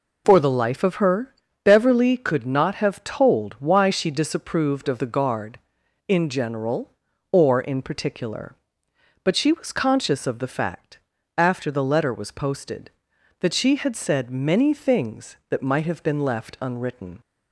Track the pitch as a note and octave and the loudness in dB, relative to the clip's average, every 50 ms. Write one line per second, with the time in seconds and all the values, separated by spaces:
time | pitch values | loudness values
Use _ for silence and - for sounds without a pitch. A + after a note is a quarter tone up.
0 | _ _ _ _ _ - G3 F3 C#3+ C#3+ B2+ B2 A#2 A#2 C3+ - - F#3 - - | _ _ _ _ _ 6 6 8 6 4 0 0 0 -2 -2 0 -2 -2 0 2
1 | G#3 F#3 F3+ G#3 B3+ - _ _ _ _ _ _ _ G3+ G3+ A3 A3+ C4 B3 A#3+ | 0 2 2 0 -4 -10 _ _ _ _ _ _ _ 6 6 8 6 4 4 4
2 | B3 B3 B3+ B3 _ - E3 C3 A2+ B2+ C3 C#3+ D#3 F#3 G3 - G#3 G3+ F#3 - | 4 2 2 0 _ -4 -4 -2 -2 -2 0 0 0 0 -2 0 -2 -2 -2 -4
3 | _ - - - C#4 B3+ D#3 A2 G#2+ G2+ - - C#3 D3+ F3+ G3+ G3 F#3+ F#3+ - | _ -14 0 2 4 4 4 2 -2 -6 -12 -8 0 2 4 4 4 2 0 -2
4 | - E3+ C#3 D3 D#3 - - - _ - - E3+ D#3 C#3+ C#3+ C3+ - C#3+ B2+ A#2 | -4 -4 -2 -2 -4 -4 -4 -8 _ -4 -2 -2 0 0 -2 -2 -2 -4 -4 -4
5 | C#3 A#2+ - C#3+ C#3 C3 A#2 A2 G#2 G#2+ A#2+ - _ _ _ _ _ _ _ _ | -4 -4 -2 -2 0 0 -2 -4 -8 -12 -18 -20 _ _ _ _ _ _ _ _
6 | _ - G3+ F3 E3 D3+ B2 C3+ A#2+ A2+ A#2 A2 A2 A2+ B2 F3+ C4+ _ _ _ | _ -2 0 0 0 -2 -2 -4 -4 -4 -4 -4 -4 -4 -4 -4 -6 _ _ _
7 | _ _ _ _ _ _ - F#3 D#3+ C3+ B2 B2 - - C#3 C3 - - D3+ - | _ _ _ _ _ _ 4 4 6 6 4 2 0 -2 -6 -6 -6 -6 -10 -6
8 | - C#3+ _ - B2+ A2+ G#2+ - - - - _ _ _ _ _ _ _ _ _ | -6 -6 _ -6 -10 -8 -8 -10 -12 -14 -16 _ _ _ _ _ _ _ _ _
9 | _ _ _ _ _ F#3+ F3+ - - C#4+ E4 - - - - - - C4 C4+ C4 | _ _ _ _ _ -2 -2 2 0 0 0 0 -4 -10 -6 -2 0 2 0 0
10 | - - D3 - - C3+ A2+ A2+ B2+ B2 - - A#2+ F#2+ F2 _ _ _ - _ | 0 -2 -4 -2 -2 -6 -4 -4 -8 -8 -4 -4 -4 -4 -6 _ _ _ -20 _
11 | _ _ _ _ _ _ _ - E3+ F3+ F#3 - - D#3 C3+ C#3+ C3+ C3 D3 D#3+ | _ _ _ _ _ _ _ 2 2 2 2 -2 -6 -4 -2 -2 0 2 0 0
12 | D#3 C3+ A2+ G#2 G#2 - _ - D3 C#3 C#3 - - - G#2 G2 G2+ - _ _ | 0 0 -4 -6 -10 -12 _ -6 -4 -4 -4 -6 -8 -12 -12 -12 -12 -20 _ _
13 | _ _ _ _ _ _ _ _ - F3+ - - - C4 C#4+ C4 - C#4 A#3 - | _ _ _ _ _ _ _ _ -4 -2 -2 0 2 2 0 2 -2 -6 -6 -4
14 | - - D#3 C3+ B2 A#2+ B2+ B2+ C3+ D3+ E3+ A3 C#4 D4 D4 - - C4+ B3+ G3+ | -2 -2 -2 -2 -2 -4 -6 -4 0 2 2 2 2 2 0 0 0 2 2 2
15 | B2+ A2 G#2+ - - - - _ _ _ - - C3+ C3 C3+ D3+ D#3 E3 E3 - | 0 -4 -8 -14 -18 -20 -20 _ _ _ -6 -4 0 0 0 0 0 -4 -6 -4
16 | _ D#3+ D3 D3 C#3+ C#3 A#2+ A2 - - - _ - C3 B2 A#2+ B2 B2 - _ | _ -2 -2 0 -2 -2 -2 -4 -8 -12 -12 _ -8 -8 -6 -6 -6 -8 -8 _
17 | F#2+ F2+ F2 A2 _ _ _ _ _ _ | -14 -14 -14 -18 _ _ _ _ _ _